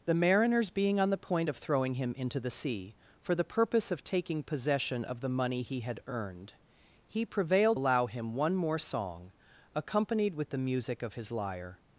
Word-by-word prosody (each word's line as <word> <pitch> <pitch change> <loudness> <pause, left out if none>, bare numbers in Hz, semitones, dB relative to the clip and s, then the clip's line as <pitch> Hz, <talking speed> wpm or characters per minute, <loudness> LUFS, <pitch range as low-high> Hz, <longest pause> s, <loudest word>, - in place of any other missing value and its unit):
The 165 - +3
mariners 205 +5 +5
being 200 +1 +2
on 195 0 +4
the 195 - +2
point 170 -4 -1
of 145 -5 -2
throwing 130 -1 +1
him 125 -2 -2
into 130 +1 -3
the 125 0 -4
sea, 110 -6 -5 0.2
for 175 - 0
the 175 - +2
purpose 230 +1 +2
of 170 -6 -2
taking 170 -5 -1
possession 135 -5 -1
of 125 -1 -7
the 135 - -2
money 125 -1 0
he 125 +1 -5
had 120 0 -6
earned, 100 -7 -7 0.5
he 225 +1 -2
prevailed 200 +2 +4
allow 130 - +3
him 115 0 -6
one 155 +7 +2
more 160 -3 0
song, 90 -6 -5 0.4
accompanied 210 +3 +1
with 150 -1 -4
the 135 - -3
music 130 -2 -2
of 115 -4 -6
his 115 -2 -9
lyre. 95 -5 -6
135 Hz, 190 wpm, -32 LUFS, 120-180 Hz, 0.5 s, mariners